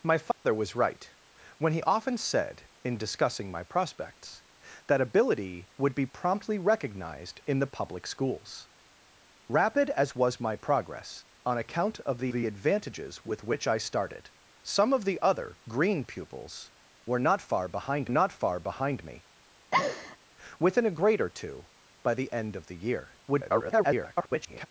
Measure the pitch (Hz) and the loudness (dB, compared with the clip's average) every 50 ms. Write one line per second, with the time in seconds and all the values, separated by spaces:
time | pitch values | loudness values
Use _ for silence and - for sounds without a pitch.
0 | - 165 160 156 - - - _ - 131 110 107 107 98 - 120 117 92 - - | 4 4 2 2 2 -2 -4 _ 2 2 2 2 0 -2 2 2 2 2 2 -4
1 | - - - _ - _ _ - - - - _ 151 160 160 165 - 156 190 220 | -16 -20 -20 _ -20 _ _ -20 -20 -20 -6 _ 0 2 2 2 2 2 2 2
2 | - 262 247 220 - - - 117 76 - - - - - - - - 127 120 107 | 2 -2 -4 -2 -2 0 0 0 0 0 -8 -16 -20 -20 -20 -6 -4 -4 -2 -2
3 | 110 - - - 151 123 - - 107 98 90 85 87 - - 180 185 - - - | -4 -6 0 0 0 0 0 -4 -8 -8 -8 -8 -10 -2 0 0 0 0 -4 -10
4 | - - - - - - - - - _ _ - - - - - - - 147 131 | -12 -12 -12 -18 -18 -18 -18 -18 -20 _ _ -20 -20 -20 -20 -18 0 2 2 2
5 | 131 113 - 196 247 269 165 - 101 92 90 90 90 - - - 135 139 135 147 | 2 4 4 4 4 4 2 0 -2 -6 -8 -10 -12 -14 -4 0 0 0 2 0
6 | 135 127 - - - 180 190 208 - - 214 202 170 190 220 214 - 117 101 95 | -2 -2 -4 -2 0 0 0 0 0 -4 -4 2 4 2 2 2 0 -8 -6 -8
7 | 87 82 76 69 85 - - - - - 135 135 139 135 - - 104 - 92 90 | -8 -8 -8 -10 -12 -14 -14 -8 -2 0 2 2 0 0 -2 -6 -6 -4 -4 -8
8 | - - - - 135 131 107 - - - - - - - - - - - - _ | -8 -8 -6 -4 -2 -2 -2 -6 -8 -16 -16 -16 -18 -20 -20 -20 -20 -20 -20 _
9 | - _ _ _ _ _ _ _ _ - 117 151 185 220 - 277 285 220 - 139 | -20 _ _ _ _ _ _ _ _ 2 4 4 4 6 4 2 2 2 4 2
10 | 143 135 - 123 123 127 123 - 120 113 110 - - - 147 123 92 82 71 - | 2 2 4 2 2 2 4 0 -2 -2 -2 -2 2 2 2 2 2 -4 -12 -12
11 | - - - - - _ _ _ _ 127 123 120 113 - - 170 180 220 220 - | -12 -14 -16 -16 -18 _ _ _ _ -2 -2 -2 -4 -2 -2 0 0 0 -2 -4
12 | - - 127 120 127 127 120 123 117 110 104 95 98 151 196 208 - 139 101 80 | -4 -4 -2 -2 -2 -2 0 0 0 -2 -2 0 0 2 2 2 -2 -6 -10 -8
13 | 73 67 - - - 110 107 - - 107 151 143 - 135 113 113 - - - 113 | -10 -10 -10 -12 -6 -6 -6 -4 -2 -2 -2 0 2 0 0 0 0 -2 -2 -2
14 | 98 90 - - - - _ _ _ _ _ - - - - - 202 247 277 247 | -2 -2 -6 -14 -16 -20 _ _ _ _ _ -16 -10 -2 2 4 4 4 4 2
15 | 196 196 185 - - 190 180 113 71 - 87 _ _ 117 110 123 165 202 202 151 | 2 0 -2 2 4 2 2 2 -2 -8 -10 _ _ -4 0 2 2 2 2 0
16 | 117 - - - 80 - - 64 62 73 - - - - _ _ _ _ _ _ | -2 -6 -8 -10 -10 -10 -12 -12 -12 -12 -14 -16 -16 -18 _ _ _ _ _ _
17 | _ 113 123 123 127 156 190 208 - - 120 98 92 90 90 101 - - 139 147 | _ -2 0 2 4 4 2 2 0 -2 -2 0 0 -2 -4 -6 -2 -2 -2 -2
18 | 127 110 120 151 185 190 - - - 98 90 90 85 95 - - 131 143 139 - | -2 0 2 2 2 2 0 -2 0 0 0 -2 -4 -6 -4 -2 -2 -2 -2 -4
19 | - 78 58 - - - _ - _ _ - - _ _ - 1077 571 554 - - | -8 -14 -16 -16 -20 -20 _ -20 _ _ -20 -20 _ _ 0 2 2 2 -4 -6
20 | - - - - _ _ - - - - - - 156 185 185 247 233 214 170 151 | -14 -18 -20 -20 _ _ -20 -20 -20 -20 -4 2 2 4 4 4 2 2 2 4
21 | 175 214 220 151 104 87 - - - 82 69 65 - - _ _ _ - _ _ | 4 4 4 4 0 -2 -2 -8 -10 -10 -10 -12 -16 -20 _ _ _ -20 _ _
22 | _ 127 113 117 135 139 - 117 110 107 95 92 85 - 92 82 95 117 123 78 | _ 0 0 0 -2 -4 -4 -4 -4 -4 -8 -8 -10 -12 -14 -6 -4 -4 -4 -4
23 | 64 - - - _ - 139 139 - - - 226 - - - 220 185 - 135 113 | -6 -12 -20 -20 _ 0 0 0 2 2 0 2 2 2 2 4 4 4 2 2
24 | - - - - - - 127 120 - - - 110 - _ | -2 -2 -4 -4 -2 -2 -4 -4 -4 -8 -14 -14 -14 _